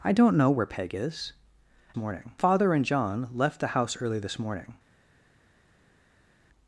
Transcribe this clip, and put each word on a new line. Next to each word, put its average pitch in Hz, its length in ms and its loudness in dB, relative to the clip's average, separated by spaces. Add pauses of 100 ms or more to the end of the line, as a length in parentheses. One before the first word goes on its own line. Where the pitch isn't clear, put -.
I 208 100 2
don't 220 220 6
know 135 140 6
where 127 160 2
Peg 92 300 -10
is, 131 380 -8 (640)
morning 107 380 -6
Father 190 380 4
and 143 100 4
John 117 480 -2
left 131 280 -2
the 131 180 -2
house 120 240 -2
early 113 160 -2
this 101 220 -8
morning." 107 340 -8 (1900)